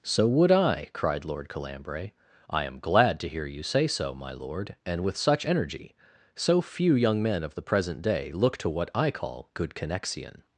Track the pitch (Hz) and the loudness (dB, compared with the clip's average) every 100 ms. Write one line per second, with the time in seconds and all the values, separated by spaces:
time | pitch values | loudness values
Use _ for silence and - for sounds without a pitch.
0 | - - 113 135 175 185 170 76 - - | 0 2 4 6 6 6 4 0 -6 -2
1 | 82 73 76 73 69 78 69 69 71 76 | 0 0 -4 -8 -6 -8 -8 -8 -8 -8
2 | 98 _ _ _ - 76 71 65 82 98 | -8 _ _ _ -4 -4 -4 -6 4 6
3 | 120 78 82 80 71 71 - 135 156 - | 6 2 -4 -6 -6 -8 -2 0 0 -2
4 | 69 67 67 65 65 82 104 - 90 85 | -6 -6 -10 -10 -8 -6 -8 -10 -4 -2
5 | 95 - - 147 - 175 78 - - _ | -2 0 2 2 2 -2 -2 -8 -14 _
6 | _ _ _ - - 175 - - 175 131 | _ _ _ -4 2 2 0 0 4 6
7 | 117 107 110 92 78 - - 104 87 76 | 4 2 2 0 -4 -8 0 0 0 -2
8 | 101 85 69 80 123 - - 80 85 110 | -2 -2 -2 2 2 2 -4 -2 -2 0
9 | 151 - - 62 - - 78 - 76 85 | -2 -2 -8 -8 -12 -6 -6 -4 -4 -4
10 | - - 64 - _ | -6 -10 -12 -16 _